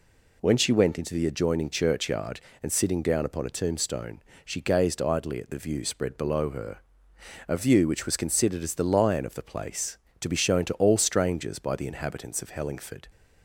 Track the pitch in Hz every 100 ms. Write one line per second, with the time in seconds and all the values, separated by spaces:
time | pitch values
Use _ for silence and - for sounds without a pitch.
0 | _ _ _ _ 90 117 - 107 90 82
1 | 82 87 80 71 85 82 76 - 85 76
2 | - 58 53 - - - 76 - 98 87
3 | 80 80 73 78 65 - 90 82 - 65
4 | 58 53 _ - - 90 - 90 90 -
5 | 69 80 78 64 - 71 78 71 58 -
6 | 65 67 73 76 76 67 53 50 _ _
7 | _ _ - - - 87 120 117 80 76
8 | - - 82 - 110 90 82 - 90 98
9 | 110 82 62 - - - 52 - - -
10 | _ _ 80 85 - 90 85 - 101 110
11 | - 98 90 85 55 50 67 67 69 78
12 | 73 - 62 - - - 73 67 - -
13 | - _ _ _